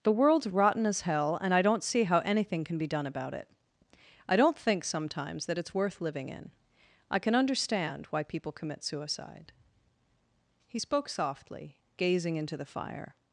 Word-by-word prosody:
The 215 - +6
world's 280 +4 +5
rotten 210 +3 +4
as 200 -2 +1
hell, 155 -1 0
and 190 -1 +1
I 180 - +7
don't 215 +4 +3
see 235 -3 +3
how 175 -3 +5
anything 200 -3 0
can 160 +1 -5
be 160 - -2
done 150 -1 -2
about 135 -1 -6
it. - - -10 0.8
I 185 - +4
don't 305 - +6
think 215 - +1
sometimes 150 -2 -4
that 170 0 -2
it's 175 +2 -8
worth 195 -1 -1
living 145 -5 -5
in. - - -12 0.6
I 195 - +3
can 220 +4 +2
understand 230 - +1
why 155 0 -1
people 155 0 -7
commit 150 0 -9
suicide." 150 0 -6 1.2
He 230 - -6
spoke 285 +5 -1
softly, 135 +1 -6 0.2
gazing 180 -3 +1
into 155 0 -5
the 140 - -10
fire. - - -10
180 Hz, 175 wpm, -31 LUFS, 155-215 Hz, 1.2 s, I